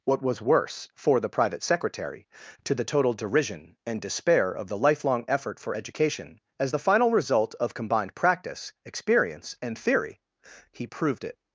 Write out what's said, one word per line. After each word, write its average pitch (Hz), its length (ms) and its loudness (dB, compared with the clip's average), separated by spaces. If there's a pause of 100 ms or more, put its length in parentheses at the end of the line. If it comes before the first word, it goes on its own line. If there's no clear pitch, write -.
What 131 200 2
was 127 180 0
worse 120 540 0
for 135 240 4
the 104 100 -2
private 110 320 0
secretary, 95 640 -4 (360)
to - 100 -2
the 120 100 -2
total 131 300 2
derision 104 640 -2 (100)
and 110 160 -4
despair 117 500 2
of 98 160 -6
the 101 100 -6
lifelong 131 500 2
effort - 320 -2
for 110 160 -6
education, - 680 -4 (180)
as 135 140 0
the 139 140 -2
final 226 260 4
result 131 460 2
of - 180 -2
combined 110 400 -2
practice, - 600 -2 (100)
experience, 139 760 -2
and 117 160 -6
theory - 440 -2 (500)
he - 160 -8
proved - 400 -4
it. - 140 -10 (160)